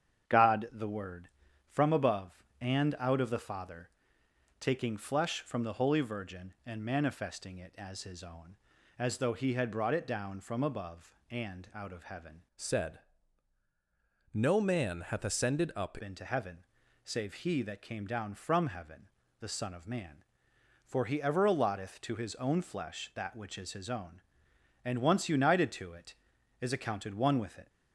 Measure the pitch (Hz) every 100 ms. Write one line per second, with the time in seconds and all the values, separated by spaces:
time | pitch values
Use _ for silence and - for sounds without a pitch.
0 | _ _ _ 117 113 110 117 113 107 104
1 | 98 87 87 _ _ _ _ - 151 160
2 | 135 104 92 - _ _ 123 135 147 -
3 | 127 131 120 113 - 98 90 85 87 _
4 | _ _ _ _ _ _ - 131 120 107
5 | - 139 165 - - 120 113 101 131 156
6 | 123 104 92 95 92 - - 107 107 139
7 | 147 - 95 - 95 92 87 - 95 95
8 | 98 87 90 85 82 98 _ _ _ -
9 | 123 120 123 113 131 123 123 107 110 160
10 | 151 110 98 95 - 120 151 110 87 85
11 | - _ _ 120 110 92 92 107 101 90
12 | - 92 80 80 _ - - 113 80 -
13 | _ _ _ _ _ _ _ _ _ _
14 | _ _ _ 104 127 208 196 175 110 85
15 | 85 107 107 - 123 147 170 - 92 -
16 | 101 92 95 127 98 85 - _ _ _
17 | - 120 104 - 175 160 104 101 - 110
18 | 101 120 107 101 - 170 156 92 80 76
19 | - _ _ _ 110 - 101 87 85 123
20 | 87 73 _ _ _ _ _ _ _ 131
21 | 113 147 143 160 208 175 110 98 95 -
22 | - 110 113 - 131 170 175 98 80 -
23 | - - 98 110 101 - 92 101 95 123
24 | 87 87 _ _ _ _ _ _ 123 123
25 | 135 185 - 143 139 180 139 - 90 85
26 | - - _ _ _ _ 127 131 - 101
27 | 104 101 135 139 98 - - _ _